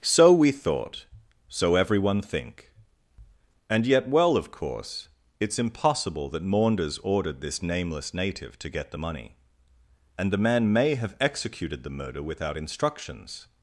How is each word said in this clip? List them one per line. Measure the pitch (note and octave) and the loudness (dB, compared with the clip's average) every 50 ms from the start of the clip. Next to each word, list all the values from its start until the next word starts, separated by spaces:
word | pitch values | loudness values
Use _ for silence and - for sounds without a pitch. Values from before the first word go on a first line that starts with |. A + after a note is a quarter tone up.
| - | -2
"So | - - - E3 F3 F3+ | 2 6 8 10 10 10
we | E3+ D3+ C#3+ | 8 6 4
thought; | C3+ - - E2+ D2 B1+ A1+ - - - - _ - - _ _ _ _ _ | 2 0 -4 -2 -2 -2 -4 -8 -12 -18 -20 _ -20 -20 _ _ _ _ _
so | _ - - F#2 F2 F2 | _ -4 0 2 4 4
everyone | F2+ F#2 - A2 G2+ F#2+ G2+ G2 G2+ F#2+ | 4 4 4 2 2 2 2 0 0 -2
think; | - - D2+ B1 A#1 - - - _ _ - - _ _ _ _ _ _ - - - - _ _ _ _ _ _ _ | -4 -6 -6 -6 -8 -18 -20 -20 _ _ -20 -20 _ _ _ _ _ _ -20 -20 -20 -20 _ _ _ _ _ _ _
and | A2 A2 A2+ | 0 0 4
yet | B2+ C3+ C3 A#2+ B2+ | 4 4 2 2 2
well, | C#3 D#3 F3 F3 D3 | 2 4 4 4 2
of | G2 D#2 - | 2 0 -4
course, | - - D#2+ C#2 B1 A1 G#1+ - - - - _ _ _ _ _ _ _ | -10 -8 -8 -6 -6 -8 -10 -12 -14 -14 -14 _ _ _ _ _ _ _
it's | G#2+ G#2 - - | -4 -4 -2 -2
impossible | A#2+ A2+ A2+ - - D#3 C#3+ - - G2 D#2+ D#2 C#2+ C#2 | -2 -4 -4 0 0 0 0 0 -6 -6 -6 -6 -6 -6
that | E2 D#2+ | -6 -6
Maunders | E2+ F#2+ G2+ G#2 A2 A2+ A2 F#2+ E2 D2+ C#2+ - - | -2 0 2 4 4 4 2 2 0 -4 -4 -6 -2
ordered | G2 G2 G2+ F2 E2 C#2 C2 | 0 0 0 0 -2 -6 -6
this | D2 D2 - - | -8 -8 -6 -4
nameless | F2 E2+ F2 F2+ F2+ F2 D#2+ D2 C#2 - | -4 -2 -2 -2 -2 -4 -6 -8 -10 -8
native | - F2+ F#2 G2 F2+ - - A#1 - _ | -6 -4 -4 -4 -6 -8 -14 -16 -16 _
to | - D#2 | -14 -8
get | - D#2+ C#2+ - | -8 -8 -8 -8
the | - | -10
money, | - D#2 E2 D#2+ C2+ A1+ A1 - _ _ _ _ _ _ _ _ _ _ _ _ _ _ _ _ | -8 -6 -6 -8 -8 -12 -16 -20 _ _ _ _ _ _ _ _ _ _ _ _ _ _ _ _
and | - F#2 G2 | -4 -2 0
the | G2 | 0
man | G2 G#2 A#2 A#2+ A#2+ A#2 G#2 | 2 2 4 4 4 4 4
may | G#2+ A#2 C3 D#3 D3 | 4 4 4 2 2
have | B2 A2+ F#2+ - _ | 0 -4 -8 -4 _
executed | C3+ C#3+ - - - - - - F#2 D#2+ D#2 C2 C2 | -2 -2 -2 -4 -8 -8 -8 -6 -6 -6 -6 -8 -8
the | C#2+ | -10
murder | C#2 C#2 C#2 B1+ B1+ C#2+ D2 | -10 -8 -10 -10 -8 -8 -8
without | D#2+ D#2 - E2+ D2+ D2 | -8 -6 -6 -6 -6 -6
instructions." | D#2 D#2 D2+ - - D3 D3+ D3+ - - - D#2 - F#2+ - - - - _ _ _ | -6 -8 -10 -6 -2 -2 -4 -4 -6 -14 -14 -14 -16 -16 -18 -20 -20 -20 _ _ _